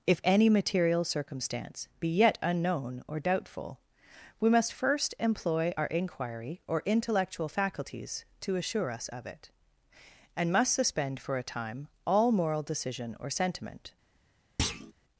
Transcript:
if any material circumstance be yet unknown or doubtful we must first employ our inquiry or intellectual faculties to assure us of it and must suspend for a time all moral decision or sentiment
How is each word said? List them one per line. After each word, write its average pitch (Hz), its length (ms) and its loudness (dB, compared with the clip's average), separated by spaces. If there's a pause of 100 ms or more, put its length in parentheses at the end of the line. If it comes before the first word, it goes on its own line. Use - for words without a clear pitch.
if 180 160 4
any 208 260 6
material 175 540 4
circumstance - 840 -6 (120)
be 165 100 0
yet 190 320 4
unknown 165 640 -2
or 151 120 -6
doubtful - 600 -4 (600)
we 220 100 4
must 226 240 4
first 277 460 0
employ 175 560 0
our 156 120 -2
inquiry 135 760 -4
or 160 200 -2
intellectual 202 640 0
faculties 139 760 -6 (160)
to 185 160 -2
assure 175 340 -2
us 117 200 -8
of 120 160 -10
it - 240 -14 (840)
and 170 160 0
must 233 220 4
suspend 139 460 0
for 135 160 -4
a 127 80 -2
time 117 440 -6 (180)
all 220 260 4
moral 156 300 2
decision 127 580 -4
or 139 100 -6
sentiment - 640 -4 (1300)